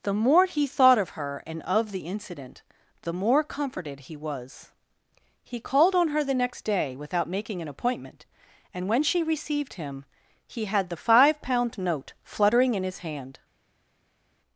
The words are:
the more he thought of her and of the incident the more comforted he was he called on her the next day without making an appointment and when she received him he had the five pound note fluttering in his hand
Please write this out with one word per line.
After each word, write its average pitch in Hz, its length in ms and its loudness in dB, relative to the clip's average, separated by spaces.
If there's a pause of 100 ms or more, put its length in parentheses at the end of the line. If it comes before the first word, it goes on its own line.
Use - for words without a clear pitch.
the 196 120 -2
more 285 320 4
he 294 180 0
thought 254 320 4
of 196 140 -2
her 143 340 -6
and 160 160 -6
of 214 300 0
the 175 160 -6
incident 160 560 -8 (400)
the 170 100 -2
more 226 300 2
comforted 180 580 -6
he 151 160 -12
was 143 540 -8 (720)
he - 160 -8
called 311 340 4
on 349 140 4
her 294 160 0
the 269 100 -2
next 254 300 -2
day 165 320 0
without 147 340 -2
making 190 320 -4
an 160 60 -6
appointment 147 580 -4 (480)
and 180 160 -4
when 247 140 2
she 349 180 0
received 302 520 -2
him 139 320 -6 (420)
he 220 180 -6
had 196 240 -2
the 175 80 -4
five 269 460 4
pound 240 340 0
note 180 360 -2 (100)
fluttering 240 500 2
in 190 100 -2
his 185 160 -6
hand 143 400 -8 (1160)